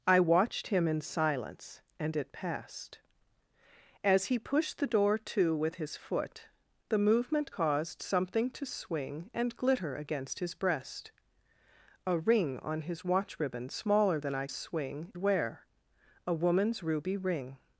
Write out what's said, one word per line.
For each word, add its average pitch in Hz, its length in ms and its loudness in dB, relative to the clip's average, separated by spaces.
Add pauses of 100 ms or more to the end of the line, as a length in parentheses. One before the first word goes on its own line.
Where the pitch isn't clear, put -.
I 185 120 6
watched 175 480 2
him 175 200 2
in 156 140 0
silence, 147 800 -2 (180)
and 156 160 -2
it 143 160 -2
passed. - 680 -8 (1040)
As 196 220 4
he 247 140 0
pushed - 400 0
the 277 80 2
door 208 300 4
to 170 380 2
with 156 200 0
his 156 200 -6
foot, - 520 -6 (420)
the 214 80 2
movement 240 540 2
caused 156 520 0
something 202 500 0
to - 140 -8
swing 151 680 -6
and 240 220 -2
glitter 247 400 0
against 139 440 -6
his 175 160 -4
breast - 560 -4 (960)
a 180 80 2
ring 165 460 2
on 156 180 -4
his 160 240 -8
watch 185 340 0
ribbon 127 300 -4
smaller 202 500 2
than 139 140 -4
I 135 140 -4
swing 151 680 -6
wear, 175 480 0 (600)
a 175 80 0
woman's 180 480 2
ruby 160 340 0
ring. 156 400 -4 (240)